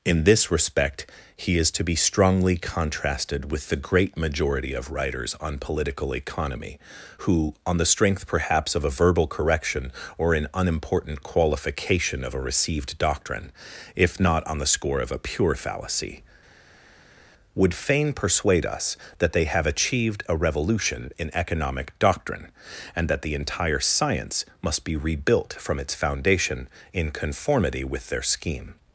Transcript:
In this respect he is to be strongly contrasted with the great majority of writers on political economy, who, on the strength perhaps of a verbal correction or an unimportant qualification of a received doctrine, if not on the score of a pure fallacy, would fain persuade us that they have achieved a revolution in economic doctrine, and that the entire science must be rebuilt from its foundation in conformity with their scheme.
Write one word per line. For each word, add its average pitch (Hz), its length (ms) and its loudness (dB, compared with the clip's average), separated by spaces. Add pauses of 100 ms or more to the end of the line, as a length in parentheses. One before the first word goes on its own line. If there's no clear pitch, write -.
In 82 200 2
this 107 260 6
respect - 560 0 (320)
he 90 220 2
is 80 120 4
to - 120 -4
be 85 120 0
strongly 92 600 4
contrasted 73 920 -4
with - 180 -4
the 82 60 0
great 90 420 0
majority 71 560 -2
of 62 180 -6
writers 65 480 -4
on 76 180 -6
political 71 560 -4
economy, 65 640 -6 (420)
who, 80 340 2 (120)
on 87 120 0
the 82 80 2
strength 98 400 2
perhaps 80 500 0
of 76 80 0
a 73 60 0
verbal 85 360 4
correction 76 680 -2 (260)
or 82 160 2
an 76 200 0
unimportant 82 680 -2
qualification 76 1040 0
of 64 100 -6
a 65 60 -4
received 65 580 -2
doctrine, 71 540 -4 (440)
if 92 240 2
not 85 280 4
on 78 100 -4
the 73 80 -4
score 69 340 0
of 58 120 -4
a 62 60 -4
pure - 380 0
fallacy, - 680 -8 (1300)
would 92 200 6
fain 147 380 2
persuade 92 520 4
us - 320 -4 (220)
that 85 140 2
they 82 120 4
have 82 220 0
achieved 110 600 0
a 85 100 0
revolution 78 800 0
in 76 160 -6
economic 71 680 -2
doctrine, - 480 2 (480)
and 82 140 0
that 73 140 0
the 76 120 -2
entire 73 440 -2
science - 680 0 (160)
must - 240 -2
be 78 100 -2
rebuilt 78 580 2
from - 260 -4
its 69 160 -6
foundation 71 720 0 (260)
in 82 180 -2
conformity 73 720 0
with 67 240 -6
their 64 140 -4
scheme. - 520 -4 (200)